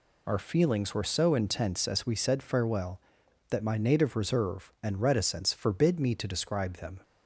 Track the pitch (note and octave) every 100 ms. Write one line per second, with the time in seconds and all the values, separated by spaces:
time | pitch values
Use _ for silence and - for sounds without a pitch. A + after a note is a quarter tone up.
0 | _ _ - G2+ - E3 E3 G#2 G2+ A2+
1 | G#2 - E3+ C#3 G2+ - G#2+ F2+ - G2
2 | - A2 - C#3 - B2+ A#2 G#2+ F2+ F#2
3 | _ _ _ _ _ A2 G#2+ A2 A2 D3+
4 | C#3+ A2+ G#2 B2 G2 F#2+ - _ A2 G2
5 | B2 B2 - - F#2+ - A#2 F#2+ D#3 F3
6 | C3 A2 G2 F#2 - G2+ F#2 F2 E2 F#2
7 | _ _